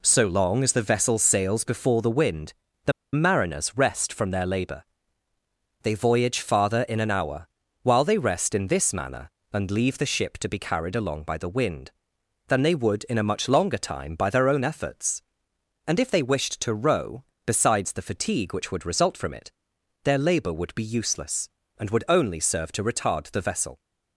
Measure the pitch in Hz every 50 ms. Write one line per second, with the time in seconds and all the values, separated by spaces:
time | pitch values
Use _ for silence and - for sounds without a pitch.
0 | - - - 135 113 95 85 98 95 90 101 127 135 127 - 123 107 - 110 98
1 | - - 117 107 - - - 101 95 95 104 110 - - 117 - - 135 120 113
2 | 107 117 113 139 160 117 82 78 76 - - _ _ _ _ _ _ - - _
3 | _ _ - 147 160 180 190 143 98 85 73 73 - - - 123 139 120 - -
4 | - - - - 110 95 92 92 92 90 95 95 92 - 71 69 _ _ _ _
5 | _ _ _ _ _ _ _ _ _ _ _ _ _ _ _ _ - 110 107 104
6 | - 117 120 123 120 123 - - - - 117 104 101 104 113 117 127 - 113 110
7 | 110 107 101 95 82 73 71 76 - _ _ _ _ _ _ _ _ 123 120 123
8 | 147 180 214 208 127 107 90 - - - - 101 98 95 165 190 - - - 90
9 | 67 65 65 62 - - _ _ _ _ - 104 101 90 101 107 120 131 - -
10 | 147 - - - 104 - - - - 95 104 101 - - 95 82 80 90 95 120
11 | 107 87 76 78 78 - 80 80 - 90 95 127 127 98 80 67 65 - _ _
12 | _ _ _ _ _ _ _ _ _ - 143 131 139 160 180 143 117 110 101 104
13 | - - 120 113 107 104 104 - - - 127 151 190 196 131 101 - - 82 67
14 | 69 73 80 - 101 101 - 127 131 135 143 139 120 147 160 - - 69 - _
15 | - - - - _ _ _ _ _ _ _ _ _ _ _ _ _ - 170 208
16 | 254 - - 180 131 120 139 131 - - - - - 120 110 107 117 156 131 87
17 | 65 52 - 127 _ _ _ _ _ - 117 - - 131 110 104 95 - - -
18 | - - 101 _ - - 214 147 95 85 - 92 - - 98 87 - 85 85 -
19 | - 90 - - - 82 65 57 - - _ _ _ _ _ _ _ _ _ _
20 | _ 139 139 139 139 170 180 156 - 90 80 78 87 - - 117 110 107 117 117
21 | 107 - - - 71 - - - - - _ _ _ _ _ - - 95 107 117
22 | - - 170 185 147 104 85 80 - - - 85 80 - - - 98 113 - -
23 | - 117 87 78 76 - - 101 90 104 92 - - - 65 _ _ _ _ _
24 | _ _ _